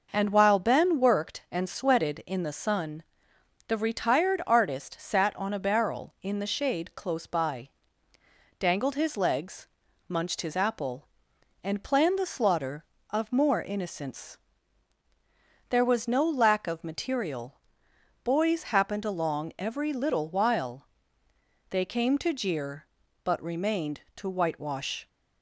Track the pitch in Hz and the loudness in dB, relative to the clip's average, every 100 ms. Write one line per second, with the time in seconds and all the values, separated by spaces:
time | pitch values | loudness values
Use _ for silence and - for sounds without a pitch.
0 | _ 208 208 208 208 202 202 269 359 302 | _ 0 4 6 6 6 4 4 4 4
1 | 254 180 - - _ 175 185 - 262 247 | 6 4 0 -12 _ -4 -2 0 2 4
2 | 151 151 - 185 165 - - 208 156 156 | 2 -4 -4 -2 -2 -4 -2 -2 -2 -8
3 | _ _ _ _ _ _ - 220 226 226 | _ _ _ _ _ _ -6 -2 -2 -2
4 | 226 262 370 381 - - 180 139 - - | 2 2 2 0 4 4 4 -4 -8 -16
5 | - 196 202 - 196 202 196 214 208 117 | -2 2 2 -2 -6 -2 0 2 0 -4
6 | - _ 190 202 208 - 285 175 170 - | -10 _ -6 -4 -4 -2 -2 -2 -6 -8
7 | 190 165 - 170 160 127 131 _ _ _ | -6 -6 -2 -2 0 -4 -12 _ _ _
8 | _ _ _ _ _ _ 180 190 262 277 | _ _ _ _ _ _ 0 2 0 0
9 | 320 214 175 135 185 - - _ _ _ | -2 2 2 2 -4 -16 -18 _ _ _
10 | _ 170 175 - 160 180 208 220 139 127 | _ -4 -2 -4 -4 0 -2 -2 -6 -6
11 | _ _ _ _ _ _ 190 202 - 277 | _ _ _ _ _ _ -4 -4 0 2
12 | 330 381 370 - 214 170 135 147 _ _ | 4 2 -2 0 2 2 -2 -6 _ _
13 | _ 214 220 247 294 196 - 202 180 - | _ -4 0 2 4 2 0 -4 -6 -6
14 | 139 - - - _ _ _ _ _ _ | -8 -8 -16 -20 _ _ _ _ _ _
15 | _ _ _ _ _ _ _ 240 247 240 | _ _ _ _ _ _ _ 2 4 2
16 | - 247 320 277 220 214 - 165 165 160 | 2 0 2 4 4 4 -2 -6 -6 -8
17 | - 262 185 127 123 _ _ _ _ _ | -4 -4 -4 -6 -8 _ _ _ _ _
18 | _ _ - 285 330 330 - 202 196 214 | _ _ 0 2 2 0 0 0 0 -2
19 | 214 180 160 147 156 - 202 254 302 269 | -4 -2 -2 -2 -6 -6 -6 -4 -4 -2
20 | 285 170 156 185 226 214 127 131 _ _ | 0 0 -2 0 2 0 -4 -8 _ _
21 | _ _ _ _ _ _ _ 185 185 240 | _ _ _ _ _ _ _ -4 -2 0
22 | 240 277 339 277 196 156 139 143 _ _ | 0 2 0 -2 -2 -2 -4 -10 _ _
23 | _ _ - 170 170 170 202 208 151 143 | _ _ -2 -2 -2 -2 -2 -2 -4 -6
24 | _ - 196 185 170 - 151 135 - - | _ -8 -6 0 0 0 -6 -6 -6 -8
25 | - _ _ _ | -12 _ _ _